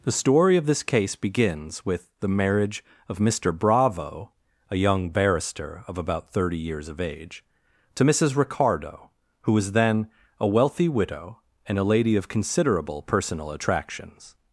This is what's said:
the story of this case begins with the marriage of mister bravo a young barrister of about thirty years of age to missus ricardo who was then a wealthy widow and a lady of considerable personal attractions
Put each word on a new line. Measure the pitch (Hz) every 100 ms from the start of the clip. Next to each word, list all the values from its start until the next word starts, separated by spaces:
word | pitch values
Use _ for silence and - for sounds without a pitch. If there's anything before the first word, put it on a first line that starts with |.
the | -
story | - - 147 190 180
of |
this | 147 143
case | - - 98
begins | - 101 95 107 76 78 -
with | - 87 _ _
the | 98
marriage | 98 98 101 104 107 _ _ -
of | 95
mister | 107 - 90
bravo | 82 107 117 131 87 73 76 101 _ _ _ _
a |
young | 92 101 98 87
barrister | 92 98 85 - - 73 82
of | -
about | 90 82 80 _
thirty | 104 90 82
years | 80 78 76
of | 78
age | 87 73 85 - _ _ _ _ _
to | -
missus | 135 151 156 135
ricardo | 135 - 131 82 73 - - _ _ _
who | -
was | 107 98
then | 107 113 110 107 _ _ _
a | 107
wealthy | 107 139 - 170
widow | 127 92 73 87 117 _ _ -
and | 98
a | 98
lady | 110 117
of | 104 -
considerable | 110 98 - 147 90 76 73
personal | - 101 - 82 76
attractions | 73 - 85 - - 82 _ - _ _